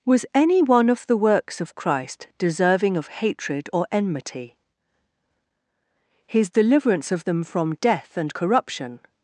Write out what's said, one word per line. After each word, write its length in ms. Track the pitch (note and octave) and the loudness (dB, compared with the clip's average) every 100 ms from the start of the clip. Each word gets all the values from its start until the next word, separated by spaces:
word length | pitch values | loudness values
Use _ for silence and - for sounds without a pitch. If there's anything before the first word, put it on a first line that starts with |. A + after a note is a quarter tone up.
Was 220 | - B3+ - | 2 0 2
any 300 | C4+ E4 F#4 | 2 4 4
one 260 | C4+ A#3+ A#3 | 4 4 4
of 160 | A#3+ | 0
the 120 | - A3+ | 0 0
works 440 | G#3+ G3+ - - | 2 2 0 -10
of 140 | E3+ | -10
Christ 500 | - F3+ C3+ B2+ - - _ | -6 -2 -2 -4 -16 -20 _
deserving 580 | F3+ D#3+ F3+ F#3 G3 F3+ | -4 2 2 2 2 -2
of 240 | - - | -6 -4
hatred 480 | A3 - - C#3+ - | -4 -4 -6 -8 -4
or 160 | F3 - | -4 -2
enmity? 640 | G#3 G3+ C#3+ - C3 A#2+ _ _ _ _ _ _ _ _ _ _ _ _ _ _ _ _ _ _ | -2 -2 -6 -8 -14 -14 _ _ _ _ _ _ _ _ _ _ _ _ _ _ _ _ _ _
His 240 | A3 G#3 | -2 0
deliverance 600 | A3+ G#3+ C#4+ C4 F3+ - | 2 4 2 2 0 -2
of 140 | F3+ | -4
them 180 | F#3 E3+ | -2 -4
from 340 | E3 F#3 D#3+ D#3 | -2 -4 -2 0
death 340 | A#3+ F3 - | 0 -2 -4
and 200 | - D3+ | -6 -6
corruption? 680 | - F3 B3 - - B2+ A#2+ _ _ | -4 0 0 -2 -12 -12 -14 _ _